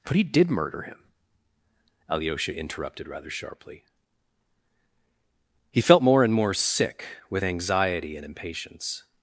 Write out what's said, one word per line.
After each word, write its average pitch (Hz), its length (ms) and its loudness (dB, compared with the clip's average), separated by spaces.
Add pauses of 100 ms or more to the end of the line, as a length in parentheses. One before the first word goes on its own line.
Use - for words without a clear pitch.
"But - 120 -4
he 208 80 4
did 170 260 4
murder 82 320 -2
him," - 240 -16 (1040)
Alyosha 80 460 -4
interrupted 76 520 -8
rather 71 220 -12
sharply. - 560 -14 (1900)
He 120 100 4
felt 170 220 8
more 131 200 6
and 113 100 4
more 107 200 2
sick - 520 -2 (240)
with 95 160 -2
anxiety 90 720 -2
and 73 80 -12
impatience. - 800 -12 (200)